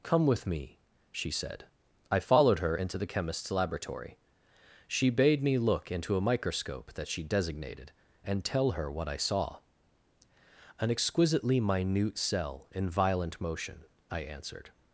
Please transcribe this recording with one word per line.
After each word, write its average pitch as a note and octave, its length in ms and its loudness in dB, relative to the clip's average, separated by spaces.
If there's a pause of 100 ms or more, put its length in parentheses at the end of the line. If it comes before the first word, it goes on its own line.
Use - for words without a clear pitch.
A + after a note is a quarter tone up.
"Come E3 240 4
with A#2+ 200 2
me," D2 320 -6 (320)
she - 200 -6
said. - 340 -8 (440)
I G2 100 4
followed A#2+ 400 6
her E2 160 0
into F#2 240 -4
the F#2+ 80 -4
Chemist's - 440 -4
Laboratory. E2 680 -4 (720)
She - 220 2
bade C3+ 320 4
me C3+ 160 2
look A2 340 2
into F2+ 240 0
a F#2 40 2
microscope F#2 720 -2
that D2+ 140 -8
she - 140 -6
designated, D#2 720 -4 (320)
and G2+ 200 -2
tell C3+ 280 2
her D#2+ 180 -2
what D2+ 180 -4
I C#2+ 80 -4
saw. - 440 -2 (1200)
"An A2+ 100 2
exquisitely C3 720 2
minute G2 580 2
cell D2 540 -4
in F#2+ 180 -2
violent F#2 500 0
motion," D#2+ 440 -6 (260)
I E2 100 -4
answered. - 520 -12 (220)